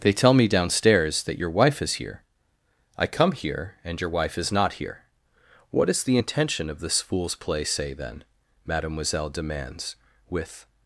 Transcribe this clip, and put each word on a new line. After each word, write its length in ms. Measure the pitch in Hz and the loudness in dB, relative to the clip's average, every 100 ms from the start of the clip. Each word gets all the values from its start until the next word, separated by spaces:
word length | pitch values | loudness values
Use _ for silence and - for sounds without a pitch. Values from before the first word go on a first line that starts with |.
They 120 | 104 | 2
tell 200 | 101 127 | 6 6
me 140 | 131 110 | 8 6
downstairs 760 | 98 87 - 110 101 78 73 | 4 2 4 6 6 4 -2
that 160 | - 73 | -6 -4
your 120 | 87 | -2
wife 320 | 85 139 143 | 4 4 2
is 120 | - | -4
here. 300 | - 52 - _ _ _ _ _ _ _ - | -4 -8 -12 _ _ _ _ _ _ _ -4
I 80 | 120 | -4
come 280 | - 175 | 2 2
here, 400 | 143 76 69 90 - | 2 -6 -6 -8 -12
and 160 | 90 85 | -10 -6
your 100 | 87 | -2
wife 280 | 85 80 - | -2 -2 -2
is 140 | 87 | 0
not 220 | 101 95 | 2 0
here. 260 | - 50 - _ _ _ _ _ _ _ | -2 -10 -10 _ _ _ _ _ _ _
What 180 | 135 175 | 0 2
is 140 | 180 | 0
the 140 | - | 2
intention 540 | 123 113 - 151 - 78 | 2 2 -2 -2 -2 -6
of 100 | 76 | -6
this 220 | 80 - | -4 -4
fool's 340 | - 92 87 | -2 -2 -2
play, 280 | - - 78 | -6 -4 -2
say 300 | 73 - 71 | -2 -4 -6
then?" 300 | 69 64 - - _ _ _ | -6 -10 -12 -20 _ _ _
mademoiselle 640 | - 80 80 78 76 80 76 | -4 -4 -2 -4 -4 -4 -4
demands, 680 | 78 78 73 64 85 - - _ _ _ | -6 -6 -6 -8 -10 -12 -14 _ _ _
with 380 | 87 - - - _ | -6 -6 -14 -20 _